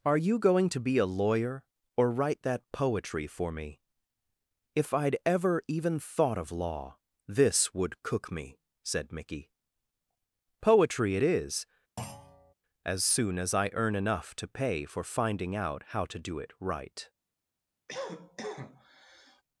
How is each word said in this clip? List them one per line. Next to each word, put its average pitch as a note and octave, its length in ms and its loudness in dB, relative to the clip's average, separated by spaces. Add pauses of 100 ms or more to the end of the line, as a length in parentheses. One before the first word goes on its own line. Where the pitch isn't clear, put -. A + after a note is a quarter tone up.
Are D3 140 4
you G3 220 2
going F#3 300 6
to C#3 100 -2
be B2+ 180 2
a G#2+ 80 6
lawyer A2+ 600 0 (280)
or B2 140 6
write C3+ 320 0
that B2+ 300 -2
poetry F#2 560 0
for E2+ 240 -4
me?" D2+ 300 -10 (920)
"If D3+ 220 0
I'd C#3+ 200 2 (120)
ever F3 400 2
even D#3+ 320 0
thought B2+ 400 2
of E2 120 -8
law, E2 460 -4 (300)
this A2 480 4
would F#2 260 -2
cook - 300 -4
me," C#2+ 260 -10 (260)
said D2+ 280 -6
Mickey. D#2 400 -12 (1080)
"Poetry C#3+ 580 4
it G#2+ 80 2
is, G#2 420 0 (1200)
as F#2 180 -2
soon G2 360 0
as F2+ 160 -2
I G2+ 180 2
earn A2 220 0
enough G2 400 -4
to - 180 -12
pay F#2 320 -4
for E2+ 180 -8
finding G2+ 540 -2
out D#2+ 260 -4 (140)
how F#2+ 80 0
to F2 140 -12
do D#2+ 180 -8
it - 240 -10
right." D#2+ 480 -8 (2500)